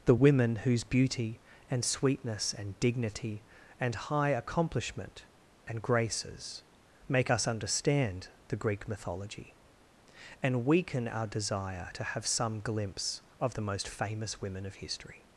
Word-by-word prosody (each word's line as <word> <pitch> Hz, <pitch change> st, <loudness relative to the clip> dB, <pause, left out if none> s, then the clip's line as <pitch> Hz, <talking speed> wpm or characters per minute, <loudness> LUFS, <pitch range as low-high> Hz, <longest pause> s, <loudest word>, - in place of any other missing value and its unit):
The 130 Hz, -, +9 dB
women, 125 Hz, -2 st, +7 dB
whose 120 Hz, +1 st, +2 dB
beauty, 125 Hz, -3 st, +2 dB, 0.3 s
and 125 Hz, -4 st, 0 dB
sweetness, 130 Hz, -5 st, +1 dB
and 100 Hz, -1 st, -10 dB
dignity, 110 Hz, -3 st, -1 dB, 0.4 s
and 125 Hz, -2 st, +1 dB
high 145 Hz, -1 st, +1 dB
accomplishment, 140 Hz, -1 st, -2 dB, 0.4 s
and 115 Hz, -1 st, -6 dB
graces, 115 Hz, -1 st, 0 dB, 0.4 s
make 130 Hz, 0 st, +4 dB
us 120 Hz, -3 st, +4 dB
understand 110 Hz, -, +1 dB, 0.2 s
the -, -, -2 dB
Greek 105 Hz, 0 st, -2 dB
mythology, 100 Hz, -1 st, -8 dB, 0.9 s
and 125 Hz, -3 st, +2 dB
weaken 150 Hz, -5 st, +3 dB
our 110 Hz, 0 st, -3 dB
desire 100 Hz, -4 st, -3 dB
to -, -, -6 dB
have -, -, -4 dB
some 110 Hz, -3 st, +2 dB
glimpse 105 Hz, -4 st, -3 dB, 0.2 s
of -, -, 0 dB
the 110 Hz, -, -4 dB
most 100 Hz, -2 st, -2 dB
famous 110 Hz, 0 st, -4 dB
women 95 Hz, -1 st, -7 dB
of 95 Hz, -1 st, -11 dB
history. -, -, -8 dB
115 Hz, 135 wpm, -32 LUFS, 100-125 Hz, 0.9 s, The